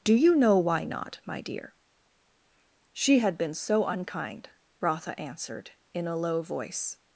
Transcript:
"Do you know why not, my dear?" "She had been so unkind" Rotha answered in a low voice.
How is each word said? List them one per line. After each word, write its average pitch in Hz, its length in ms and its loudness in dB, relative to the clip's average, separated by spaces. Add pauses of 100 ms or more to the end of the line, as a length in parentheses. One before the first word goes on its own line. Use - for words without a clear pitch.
"Do 214 120 6
you 330 200 6
know 226 220 6
why 170 260 2
not, - 420 -8
my - 160 -8
dear?" - 340 -10 (1160)
"She 277 280 4
had 196 180 0
been 160 160 -2
so 214 320 0
unkind" 175 640 -8 (300)
Rotha 160 400 -2
answered - 520 -10 (220)
in 175 140 -4
a 170 80 -4
low 165 260 -2
voice. - 560 -8 (180)